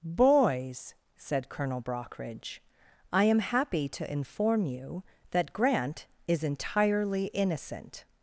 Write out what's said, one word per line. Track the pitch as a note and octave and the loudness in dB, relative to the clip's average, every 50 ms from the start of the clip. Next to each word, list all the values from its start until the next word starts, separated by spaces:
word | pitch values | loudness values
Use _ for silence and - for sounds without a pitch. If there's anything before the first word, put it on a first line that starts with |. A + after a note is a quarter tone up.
| - | -10
"Boys," | E3 E3 F3 B3+ C4+ C#4+ D4 B3 E3 C3 B2+ C3 C3 B2 - - - - _ _ _ _ | -8 4 6 6 8 8 8 6 4 2 0 -4 -8 -10 -12 -14 -18 -20 _ _ _ _
said | _ - - D3+ C#3 B2 - | _ -6 -2 -2 -2 -2 -4
Colonel | - - C#3+ C3+ C3 B2+ | -6 -4 -4 -2 -2 -4
Brockridge, | A#2 - B2 B2 A#2+ - - - A#2+ A#2+ A2+ A2+ - - - - _ _ _ _ _ - _ _ _ - - | -4 -4 -4 -4 -6 -10 -12 -10 -10 -10 -10 -10 -12 -14 -14 -14 _ _ _ _ _ -20 _ _ _ -2 2
"I | A3 G#3 | 4 4
am | A3 A3 A3+ | 6 4 4
happy | F#3+ - A#3+ B3 D4 - - D#3+ C#3+ C3+ | 2 2 0 -2 0 0 -2 -2 -2 -2
to | - - D#3 - | -4 -8 -6 -4
inform | D3 C#3+ C#3 - - - G#3 A3 A3+ A3 G3 | -4 -4 -4 -6 -4 -2 0 2 2 2 0
you | C#3+ B2 B2+ C3 C#3 D3+ F#3 - - _ _ _ - | -2 -4 -6 -8 -10 -10 -10 -10 -14 _ _ _ -2
that | - F3+ E3 - | 0 0 0 0
Grant | - - A3+ C#4 C4 C#3+ B2 C3+ D#3+ - - _ _ _ _ | -2 0 2 2 2 0 -2 -4 -6 -10 -14 _ _ _ _
is | - E3+ D3 | -2 -2 0
entirely | D#3 D3 C#3+ - - - - G#3 G#3 G#3 G#3 G#3 G#3 G3+ G3 F#3+ G3 - - | 0 -2 -2 -4 -6 -2 0 2 2 4 2 0 0 -2 -2 -2 -2 -2 0
innocent." | G3 G3 F#3+ E3 C#3 - - - D#2+ - - - - - _ _ _ | 0 0 0 0 -2 -6 -10 -10 -12 -12 -14 -16 -18 -20 _ _ _